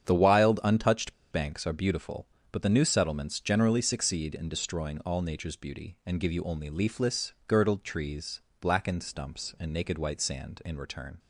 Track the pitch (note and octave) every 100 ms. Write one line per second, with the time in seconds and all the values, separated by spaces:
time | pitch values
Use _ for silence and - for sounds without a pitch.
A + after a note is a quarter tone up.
0 | - F2+ F#2+ G#2 A2 A2 G#2 A2 A2+ A2+
1 | - _ _ E2 D2 D#2 E2+ D#2 F#2+ E2
2 | - B1+ - _ _ G#2 G2+ A2+ D#3 -
3 | E2 D2+ C#2+ - - G#2 A2+ A#2 A#2+ A#2
4 | - F2 D#2 D2 E2 D#2+ - E2+ D2+ D2+
5 | F2+ F2+ E2+ D#2 D#2+ - D2 C#2 - -
6 | - F2+ F2+ E2+ E2+ D#2+ D2 D#2 G#2+ -
7 | B2 - - _ - G#2+ G#2+ G#2 - E2
8 | D2 D2 - - _ _ F2+ F#2 - F2
9 | - - C#2 D2+ - - E2 D#2 F2 D#2+
10 | D2+ D2 - C2+ - - - D2+ C#2 -
11 | C2+ E2+